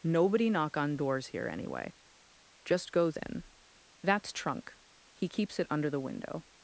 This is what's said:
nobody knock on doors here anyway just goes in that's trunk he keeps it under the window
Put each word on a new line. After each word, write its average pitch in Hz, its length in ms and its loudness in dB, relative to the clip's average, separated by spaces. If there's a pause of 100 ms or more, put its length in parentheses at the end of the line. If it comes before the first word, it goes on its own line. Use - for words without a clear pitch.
nobody 196 460 4
knock 156 280 2
on 147 200 0
doors 135 300 0
here - 200 -4
anyway 65 460 -6 (720)
just - 260 0
goes 170 260 4
in - 280 -6 (580)
that's 202 300 0
trunk - 420 -6 (380)
he - 160 -2
keeps - 320 -2
it 170 100 0
under 151 200 0
the 139 100 0
window - 440 -6 (200)